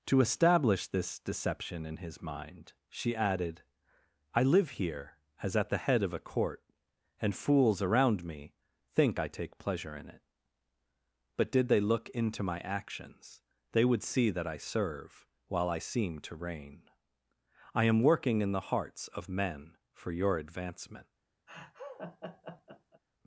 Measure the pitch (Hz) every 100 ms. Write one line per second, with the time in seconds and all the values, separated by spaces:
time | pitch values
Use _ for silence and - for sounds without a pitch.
0 | - 135 123 - 165 175 135 95 - 95
1 | 90 - - 98 98 80 - 87 80 80
2 | 87 78 82 73 73 87 - _ _ -
3 | 120 113 104 92 85 82 _ _ _ _
4 | _ _ _ 120 131 175 160 - 87 73
5 | 71 _ _ _ 101 98 98 98 - 123
6 | 95 85 - 123 92 76 _ _ _ _
7 | _ _ 107 - - 143 123 92 92 117
8 | 135 98 85 73 73 _ _ _ _ -
9 | 139 - 78 - 85 - - 90 85 73
10 | - - _ _ _ _ _ _ _ _
11 | _ _ _ - 110 131 123 110 101 113
12 | - 120 113 - 95 85 90 98 - -
13 | 73 - - - _ _ _ 113 123 117
14 | - 131 117 87 82 78 - 113 95 73
15 | - - _ _ _ 92 87 82 - 123
16 | 95 78 - 80 87 82 71 85 _ _
17 | _ _ _ _ _ _ - 113 113 113
18 | 127 165 131 110 101 98 - 117 82 -
19 | - - 92 95 98 73 78 _ _ _
20 | 90 87 98 85 76 92 90 - - -
21 | - _ _ _ _ - - _ 554 480
22 | 175 - 175 - - 170 _ - _ _
23 | _ _